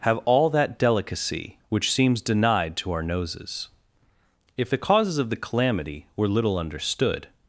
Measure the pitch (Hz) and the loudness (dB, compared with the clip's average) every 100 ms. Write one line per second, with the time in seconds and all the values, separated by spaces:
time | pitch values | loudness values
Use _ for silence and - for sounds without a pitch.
0 | 117 113 - 127 156 147 143 - 120 110 | 2 0 2 2 4 2 0 2 2 2
1 | 95 - - 82 - - _ 107 - - | -2 -6 -6 -6 -10 -18 _ -2 0 2
2 | 131 120 - 104 113 104 82 82 92 82 | 2 2 0 2 4 2 0 -4 -4 -4
3 | 80 90 85 - - - - _ _ _ | -2 -2 -4 -8 -12 -12 -14 _ _ _
4 | _ _ _ _ _ - 123 135 - 208 | _ _ _ _ _ -6 -2 -2 2 2
5 | 208 151 117 113 - 117 127 101 76 73 | 4 -2 -2 -4 -2 0 0 0 -4 -10
6 | - - 104 104 113 95 80 73 - - | -10 -2 2 2 2 0 -4 -6 -8 -2
7 | 120 78 - _ | -2 -2 -8 _